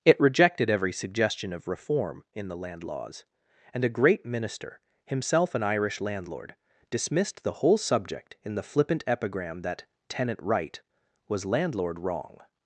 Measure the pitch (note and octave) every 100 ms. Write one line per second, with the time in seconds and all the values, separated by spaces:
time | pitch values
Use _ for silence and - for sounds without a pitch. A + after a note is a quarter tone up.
0 | E3+ - C#3 C3 F3 - A2 G#2 F#2 -
1 | F#2+ G2+ G#2+ - G2+ F2 - F2+ - D3
2 | F2+ - _ G#2+ G2 F2 F2+ E2+ E2+ C#2+
3 | A1+ - _ _ _ _ - B2 B2 A#2+
4 | C#3+ - A#2+ A#2+ A2 - - - _ _
5 | - C3+ - D#3+ F3 A#2+ G#2 G#2 G#2 -
6 | G2+ G2+ E2+ C#2 - - _ _ _ A#2
7 | - D3 G3+ - G#2 - C#3+ G#3+ - A#2+
8 | F2 C#2+ _ - G#2 G#2 - C#3+ C#3+ E3
9 | - A#2+ G#2 F#2+ F2 E2+ F2+ E2+ - _
10 | _ - B2 A2 F2 G#2+ D#2+ - _ _
11 | _ _ _ G#2 F#2+ A#2+ F3 A2 F2 E2+
12 | F2+ E2 - - - _